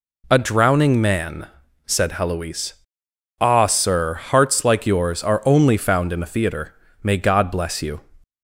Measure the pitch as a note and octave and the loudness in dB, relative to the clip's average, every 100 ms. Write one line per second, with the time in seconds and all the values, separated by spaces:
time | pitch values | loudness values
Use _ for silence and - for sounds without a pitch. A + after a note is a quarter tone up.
0 | _ _ - C3 A#2 G#2+ A#2+ C#3+ D3+ B2 | _ _ 0 0 2 0 2 4 2 2
1 | G#2+ F#2 E2 D#2 - _ _ _ - - | 2 0 -4 -12 -16 _ _ _ -8 -2
2 | F2 - F2 E2+ E2 D#2+ - _ _ _ | -2 -2 -4 -4 -8 -10 -12 _ _ _
3 | _ _ _ _ A#2+ A#2+ G#2 - G2+ F2 | _ _ _ _ 2 4 2 0 0 0
4 | E2 E2 - C3 C3+ - A#2+ A2+ A2 F#2+ | -2 -6 0 2 2 0 0 0 0 0
5 | F2 E2+ - G#2+ C3+ D3 C#3+ G#2+ - F#2 | 0 -4 -2 0 2 4 4 2 0 0
6 | F2+ E2+ E2 A#2 G#2+ D#2 D#2 _ _ _ | -2 -4 -6 -4 -4 -4 -12 _ _ _
7 | G#2 G2 G2 G2 F#2 F#2 E2+ - D#2 D2 | -2 0 2 2 0 -4 -6 -6 -8 -10
8 | _ - _ _ | _ -20 _ _